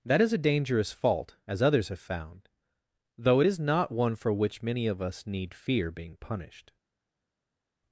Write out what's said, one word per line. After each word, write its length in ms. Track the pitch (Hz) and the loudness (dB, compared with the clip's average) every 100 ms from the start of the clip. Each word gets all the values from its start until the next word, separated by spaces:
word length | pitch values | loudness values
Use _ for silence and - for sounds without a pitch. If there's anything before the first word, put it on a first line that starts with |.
That 180 | 120 151 | 2 2
is 120 | 226 | 2
a 40 | 220 | 2
dangerous 540 | 147 147 131 120 104 | 2 0 2 0 0
fault, 440 | - 127 87 - _ - | 0 0 0 -4 _ -8
as 140 | 98 | 2
others 280 | 135 143 98 | 4 2 0
have 100 | 92 | -8
found; 500 | - 90 78 90 _ _ _ _ _ _ _ - | -6 -8 -8 -16 _ _ _ _ _ _ _ -2
though 220 | 120 131 | 4 6
it 80 | |
is 140 | 170 180 | 4 2
not 320 | 147 160 175 | 0 0 0
one 240 | 117 120 | 0 0
for 160 | 110 113 | 0 -2
which 320 | 104 104 - | 2 0 -2
many 240 | 117 120 113 | -4 -2 -2
of 140 | 95 | -2
us 260 | 92 - - | -4 -6 -6
need 260 | 98 92 | -6 -6
fear 380 | - - 127 82 | -8 -2 0 0
being 240 | 85 82 - | -6 -14 -16
punished. 540 | - - 80 - - _ _ _ _ _ _ _ _ _ _ _ _ | -8 -8 -8 -18 -20 _ _ _ _ _ _ _ _ _ _ _ _